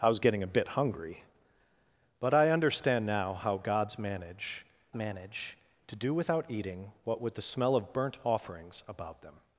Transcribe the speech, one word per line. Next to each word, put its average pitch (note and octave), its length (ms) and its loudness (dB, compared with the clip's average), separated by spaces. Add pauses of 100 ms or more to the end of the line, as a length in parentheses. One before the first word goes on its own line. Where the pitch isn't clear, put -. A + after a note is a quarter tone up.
I A2+ 60 6
was A2+ 100 2
getting G#2+ 220 4
a F#2+ 60 -2
bit G#2 220 0
hungry, F2+ 560 -2 (920)
but B2+ 140 2
I D3+ 160 8
understand C#3+ 560 4
now G2 300 0
how G2 220 0
gods G#2 420 0
manage F#2+ 680 -8 (300)
manage G#2 600 -8 (300)
to - 80 -12
do A#2 180 -2
without E3 380 0
eating, G2 420 -6 (120)
what A2+ 180 -2
with A2+ 140 -4
the G#2+ 60 -6
smell C3 340 2
of G#2 180 0
burnt C3 320 -2
offerings F2 640 -4
about E2 340 -12
them. D2+ 180 -20 (180)